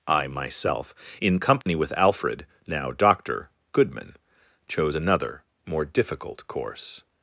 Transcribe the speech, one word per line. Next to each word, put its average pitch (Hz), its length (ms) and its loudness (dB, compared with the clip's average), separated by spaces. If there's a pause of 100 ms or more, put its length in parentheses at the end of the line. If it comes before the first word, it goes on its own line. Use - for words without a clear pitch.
I 73 200 2
myself, 67 640 -4 (280)
in 92 180 4
company 127 360 2
with 78 180 0
Alfred 87 540 2 (200)
(now 71 240 -4
Doctor) 80 580 2 (240)
Goodman, - 420 0 (520)
chose 78 300 -2
another, 78 500 0 (220)
more 78 180 -2
difficult, - 640 -4
course. - 560 -10 (180)